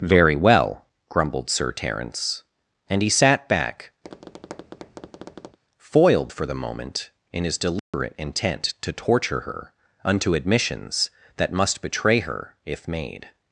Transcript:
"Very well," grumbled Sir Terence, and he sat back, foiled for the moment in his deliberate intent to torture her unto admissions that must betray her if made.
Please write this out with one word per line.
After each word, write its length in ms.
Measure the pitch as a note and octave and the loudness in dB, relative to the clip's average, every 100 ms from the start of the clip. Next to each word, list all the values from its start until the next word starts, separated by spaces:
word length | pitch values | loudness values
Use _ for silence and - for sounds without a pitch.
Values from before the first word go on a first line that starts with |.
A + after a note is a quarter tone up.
"Very 340 | F2 F2+ D#2+ | 6 6 6
well," 520 | D2 F#2+ A2 A1 G1+ _ _ _ | 6 6 6 4 -4 _ _ _
grumbled 420 | F2 D2+ C2+ B1+ | -2 0 -4 -4
Sir 200 | - B1+ | -4 -4
Terence, 720 | - C2 G#1 A#1+ - - - _ _ _ _ _ | -4 -6 -6 -8 -8 -8 -8 _ _ _ _ _
and 140 | G2 | 0
he 60 | G#2+ | 2
sat 380 | - C3+ C#3+ _ | 4 4 4 _
back, 440 | F#2 A#1+ - - _ - - - - - - - - - - - - - - - _ _ _ | 0 0 -8 -20 _ -20 -20 -20 -20 -16 -16 -16 -20 -20 -20 -20 -18 -18 -18 -20 _ _ _
foiled 540 | - D3+ F3 F#2+ B1+ | 2 6 6 4 0
for 160 | - | -6
the 80 | C#2+ | -6
moment 560 | C2 A#1+ A#1 B1+ - - _ _ | -6 -6 -8 -8 -10 -12 _ _
in 140 | F2+ | -4
his 120 | E2+ - | -4 -2
deliberate 560 | F2 E2+ _ C#2+ B1+ - | -2 -2 _ -6 -6 -6
intent 560 | D2+ - F#2 D2 - - | -8 -2 -4 -2 -6 -6
to 100 | - | -8
torture 500 | - - B2 - B1+ | -4 2 2 2 -6
her 300 | - - - _ _ _ | -6 -12 -14 _ _ _
unto 320 | F#2+ G2 F#2+ | 0 2 2
admissions 760 | D#2+ C#2 A2+ - A1 G#1 - - _ _ - | 0 2 2 2 -6 -8 -4 -6 _ _ -4
that 160 | E2+ | -2
must 280 | F#2 G2 - | 2 0 -2
betray 380 | D2+ - G#2+ A#2 | -6 0 2 2
her 380 | - G#1 - _ | 0 -10 -12 _
if 200 | - C#2+ | -10 -8
made. 440 | - E2 B1+ G1+ - _ _ | -6 -6 -8 -12 -18 _ _